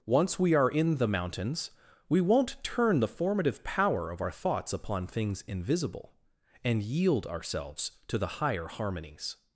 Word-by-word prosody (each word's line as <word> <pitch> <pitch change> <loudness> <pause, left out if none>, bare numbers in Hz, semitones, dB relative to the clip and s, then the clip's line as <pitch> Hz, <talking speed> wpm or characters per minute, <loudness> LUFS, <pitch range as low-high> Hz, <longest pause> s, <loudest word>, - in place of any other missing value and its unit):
Once 145 - +3
we 180 -2 +5
are 140 -4 +6
in 160 +2 +2
the 120 -3 +3
mountains 100 - -2 0.4
we 160 +5 +5
won't 230 +8 +4
turn 225 - +3
the 110 - +3
formative 190 - 0
power 190 - +1
of 85 - -9
our - - -2
thoughts - - -2
upon 90 -3 -4
things 105 -2 -3
invisible, 130 - -3 0.5
and 115 -4 +1
yield 150 - +2
ourselves 75 +1 -5
to - - -1
the - - -4
higher 80 - 0
harmonies." 85 -7 -6
125 Hz, 155 wpm, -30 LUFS, -, 0.5 s, are